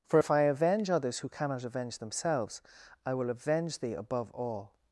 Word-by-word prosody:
For 160 - +6
if 155 0 +7
I 150 0 +7
avenge 165 +8 +4
others 135 -8 +1
who 135 - -7
cannot 135 -4 -3
avenge 125 -1 -5
themselves, 110 -2 -2 0.4
I 130 - -1
will 125 -1 -1
avenge 150 +6 -1
thee 120 -3 -3
above 120 +2 -4
all." 115 -5 -7
130 Hz, 185 wpm, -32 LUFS, 120-155 Hz, 0.4 s, if